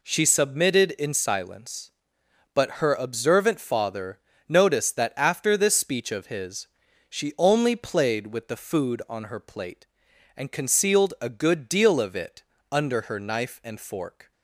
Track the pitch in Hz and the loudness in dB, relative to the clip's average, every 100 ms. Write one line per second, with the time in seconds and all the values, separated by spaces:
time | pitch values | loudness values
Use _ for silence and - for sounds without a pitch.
0 | - - 156 - 139 135 180 190 185 - | -4 0 2 2 0 2 2 4 2 0
1 | 147 143 - 101 92 98 117 - - _ | -4 -2 -2 -2 -4 -14 -14 -14 -16 _
2 | _ _ _ _ _ - 135 - 156 - | _ _ _ _ _ 0 0 0 0 0
3 | 127 117 131 190 202 143 - 117 101 98 | -4 -2 4 4 2 -2 -4 -2 -2 -4
4 | 92 98 _ _ - 170 196 127 - - | -10 -12 _ _ 2 4 4 2 -2 -2
5 | 117 - 151 180 214 208 202 - - 127 | -4 0 0 0 -2 2 2 2 -2 -6
6 | - 104 - 107 92 101 - _ _ _ | -4 -8 -6 -8 -8 -10 -16 _ _ _
7 | _ - 147 - 180 226 233 233 - 175 | _ -8 -8 2 4 6 2 0 -2 2
8 | 131 107 104 113 - 117 - 160 127 117 | 2 0 -4 -10 -8 -12 -2 0 0 -2
9 | - 113 104 110 - 110 92 - _ _ | -6 -10 -10 -12 -12 -10 -10 -10 _ _
10 | _ _ _ - 139 - 135 - 196 196 | _ _ _ -12 -10 -6 -2 0 4 4
11 | 196 - 123 113 156 170 120 185 220 151 | 4 -2 -8 0 0 0 0 4 4 4
12 | 104 92 82 - _ _ _ 143 147 120 | 0 -4 -8 -12 _ _ _ -2 0 -2
13 | - 107 101 113 123 - 117 107 - 101 | -4 -8 -4 -4 -4 -8 -14 -14 -10 -8
14 | 87 _ - _ | -8 _ -20 _